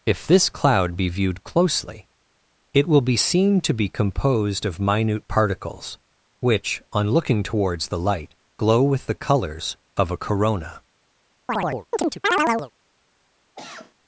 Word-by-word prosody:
If - - -1
this 185 +3 +6
cloud 95 -11 +1
be 90 -1 0
viewed 95 0 -3
closely, 175 -1 -1 0.7
it 140 +1 +4
will 150 -4 +6
be 125 -1 0
seen 190 - +4
to 160 - +1
be 110 -4 -1
composed 105 +1 -1
of 95 -4 -4
minute 105 +2 0
particles, 105 -3 -2 0.4
which, 110 -5 0
on 105 0 0
looking 125 -8 +2
towards 95 -7 -2
the - - -4
light, 85 -4 -3 0.2
glow 110 +3 +3
with 135 -1 +1
the - - -3
colours 85 - -2 0.2
of 100 -4 +1
a 90 - -4
corona. 105 -5 -2
105 Hz, 125 wpm, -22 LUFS, 95-130 Hz, 0.7 s, this